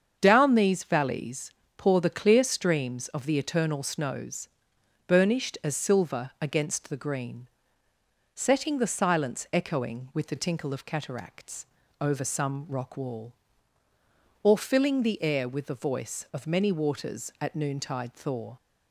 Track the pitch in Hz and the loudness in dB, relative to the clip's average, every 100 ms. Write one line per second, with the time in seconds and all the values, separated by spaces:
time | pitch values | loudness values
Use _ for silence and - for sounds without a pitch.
0 | _ _ 196 226 277 233 196 185 - 160 | _ _ 6 8 6 6 4 0 0 0
1 | 135 - - 131 - _ _ - 196 185 | 0 -4 -8 -12 -14 _ _ 0 4 4
2 | 175 - 208 226 254 - 180 156 127 123 | 2 2 6 6 4 0 0 0 0 -6
3 | - - 131 147 - 170 160 143 - - | -8 -6 -2 -2 0 0 0 -2 -6 -4
4 | 143 123 - - - _ _ _ _ _ | -4 -6 -10 -12 -14 _ _ _ _ _
5 | - 180 196 247 - - 156 - - 196 | 4 4 6 2 -4 -4 -4 -4 2 4
6 | 170 123 127 _ 147 160 151 - - 139 | 4 -4 -8 _ -2 -2 -2 -6 -6 -8
7 | 147 135 120 120 127 _ _ _ _ _ | -4 -4 -6 -12 -16 _ _ _ _ _
8 | _ _ _ - - 277 320 285 233 - | _ _ _ -4 2 2 2 -2 -2 0
9 | 185 165 135 - - 175 - 151 120 117 | 2 2 0 -6 -2 -2 -2 -4 -4 -8
10 | 127 156 - 139 - 165 143 139 - 156 | -6 -6 -6 -6 -4 -4 -4 -8 -6 -6
11 | - 120 87 - - - - _ _ _ | -6 -10 -12 -20 -16 -16 -16 _ _ _
12 | 147 139 131 - 139 139 151 135 131 - | -2 -2 -4 -2 -2 -4 -6 -8 -8 -8
13 | 127 113 123 _ _ _ _ _ _ _ | -8 -8 -12 _ _ _ _ _ _ _
14 | _ _ _ _ 208 208 - 262 277 269 | _ _ _ _ 4 6 4 2 4 2
15 | 226 208 156 143 123 139 135 135 151 127 | 0 0 0 0 0 -4 -6 -4 -2 -4
16 | 120 - - 143 160 175 208 160 151 139 | -6 -12 -8 -8 -2 0 2 2 0 -2
17 | - - - _ 151 156 143 139 - 127 | -8 -10 -12 _ -6 -4 -4 -4 -6 -6
18 | 123 - 151 123 107 123 _ _ _ | -6 -8 -6 -6 -8 -16 _ _ _